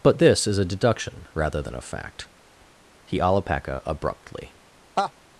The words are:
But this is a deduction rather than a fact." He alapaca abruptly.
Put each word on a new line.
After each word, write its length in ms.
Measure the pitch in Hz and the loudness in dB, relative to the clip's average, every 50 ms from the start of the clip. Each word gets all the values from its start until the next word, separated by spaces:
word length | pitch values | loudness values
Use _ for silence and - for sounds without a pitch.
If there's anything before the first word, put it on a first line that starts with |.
| - | 6
But 140 | 143 123 | 4 6
this 300 | 123 170 151 107 - - | 8 6 6 6 6 2
is 100 | 110 101 | 0 0
a 80 | 98 98 | 0 0
deduction 600 | 87 101 95 - 120 110 - - - 67 87 82 - - | 0 0 2 2 2 2 0 -4 -10 -12 -14 -20 -8 -4
rather 280 | 80 78 76 - 76 | -2 -2 -2 -2 -4
than 140 | 71 - - | -6 -6 -10
a 60 | 62 | -12
fact." 460 | - - - - - - - - - - - - _ - - - - - - _ - - - - - | -10 -10 -12 -10 -12 -12 -14 -16 -18 -18 -20 -20 _ -20 -20 -20 -20 -20 -20 _ -20 -20 -20 -20 -10
He 140 | - - 73 | -6 -2 0
alapaca 640 | 82 90 95 101 - - 82 69 - - 67 65 - | 2 2 2 2 2 0 -4 -4 -2 -6 -8 -6 -4
abruptly. 680 | - 78 73 - 69 - - - - - - - - - - - - _ - - _ - - 202 165 - _ _ _ - | -6 -6 -4 -4 -6 -6 -6 -14 -16 -14 -14 -14 -14 -20 -20 -20 -20 _ -20 -20 _ -4 -4 -4 -4 -6 _ _ _ -20